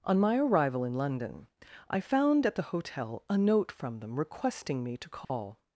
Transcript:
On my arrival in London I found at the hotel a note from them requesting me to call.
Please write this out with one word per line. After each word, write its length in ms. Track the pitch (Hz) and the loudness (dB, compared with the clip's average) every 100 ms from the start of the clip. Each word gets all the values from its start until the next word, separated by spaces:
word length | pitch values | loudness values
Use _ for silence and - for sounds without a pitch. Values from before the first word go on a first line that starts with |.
On 160 | - 190 | 2 4
my 160 | 202 | 4
arrival 480 | 247 285 185 139 127 | 2 4 4 4 0
in 120 | 123 | -2
London 500 | 127 139 131 117 65 110 _ - - - | -2 -2 -2 -6 -10 -16 _ -20 -20 -4
I 120 | 196 | -4
found 480 | - 269 285 294 247 | 0 2 4 4 2
at 80 | |
the 180 | - - | 0 -4
hotel 500 | 170 - - 117 117 _ | -4 -4 -6 -6 -8 _
a 80 | 202 | 2
note 340 | 202 214 - | 4 4 2
from 280 | - 127 113 | -6 -8 -6
them 180 | 104 123 | -6 -4
requesting 680 | 160 - 262 - - 135 | -4 -2 -4 -4 -4 -4
me 140 | 123 123 | -4 -8
to 120 | - | -12
call. 500 | - - 127 101 113 _ | -14 -6 -6 -6 -14 _